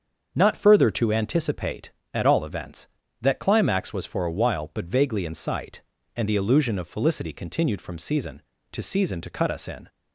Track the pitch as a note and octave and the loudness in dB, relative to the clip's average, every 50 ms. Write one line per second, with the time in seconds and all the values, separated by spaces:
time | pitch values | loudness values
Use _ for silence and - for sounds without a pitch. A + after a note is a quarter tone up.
0 | _ _ _ _ _ _ _ B2+ F#3 G#3+ - - - G#3 G#3+ F#3 C#3 A2 - - | _ _ _ _ _ _ _ 2 2 2 2 4 6 6 8 8 6 4 4 2
1 | A#2+ G#2+ G#2+ A2+ A2 - - E3 - - G2+ - - E2 C#2+ - - - _ _ | 0 2 2 0 0 0 0 0 0 0 -2 -2 -4 -6 -6 -6 -12 -20 _ _
2 | _ _ - A#2 A2 C3 C#3+ G#2 D#2 D#2 F2 E2 C#2+ C#2 D2 - - _ _ _ | _ _ -4 2 4 4 4 4 0 -2 -6 -6 -8 -6 -8 -8 -8 _ _ _
3 | _ _ _ _ - C3+ C3 _ - F#3+ G#3 A3 F#3+ B2 F#2+ F#2+ - - - G2 | _ _ _ _ 0 0 0 _ 0 2 2 4 4 2 2 0 -2 -4 -6 -6
4 | F2 - - G2+ F2 E2+ E2 F#2 A2+ B2 G2 D#2 D2+ D2+ _ A2 F2+ E2+ G2+ C3 | -6 -4 -2 -2 -2 0 0 0 0 0 0 -2 -4 -6 _ -8 -6 -2 2 2
5 | C#3+ B2+ A2+ G#2 F2+ D#2+ D#2+ - - D#3 B2 D2+ B1 - - - _ _ _ _ | 2 2 0 -4 -2 -2 -4 -4 -4 -4 -4 -6 -6 -10 -16 -20 _ _ _ _
6 | _ _ _ - A2+ G2 G#2+ G2+ G2 G#2 B2+ D3+ C#3 B2 G#2 F#2+ F2 - - A2 | _ _ _ -4 -2 0 0 0 2 4 2 2 2 2 -2 -4 -4 -6 -6 -2
7 | A#2 D#3+ - - G2 D#2+ D2 - F2 E2+ - - E3+ C#3 G#2 F#2+ - - F2+ E2+ | 0 0 0 -2 -4 -8 -8 -8 -8 -6 -2 -2 0 0 -2 -4 -6 -10 -8 -6
8 | - - D3 D3+ G2 D#2 C#2 C#2+ _ _ _ _ _ _ - - G#2+ - - G3 | -4 -2 -2 -2 -2 -6 -10 -14 _ _ _ _ _ _ -6 -4 -2 0 0 0
9 | G3+ C#3 G2 E2+ D#2 E2+ - - E3 - D2+ D2 - - D#2 C2 - - _ _ | 0 0 -2 -4 -6 -8 -4 -2 -2 -2 0 -2 -4 -4 -6 -10 -14 -20 _ _
10 | _ _ | _ _